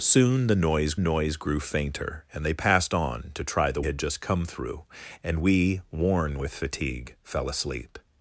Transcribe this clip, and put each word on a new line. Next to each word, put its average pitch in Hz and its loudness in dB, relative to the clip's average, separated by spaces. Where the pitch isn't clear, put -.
Soon 127 4
the 110 4
noise 78 2
noise 80 0
grew 73 -2
fainter, 73 -4
and 76 -6
they 78 2
passed 92 2
on 67 -2
to 73 -6
try 73 0
the 71 -2
had 73 -2
just - -4
come 87 0
through, 60 -8
and 80 0
we, 95 4
worn 80 2
with 71 -4
fatigue, 64 -6
fell 67 -4
asleep. 65 -6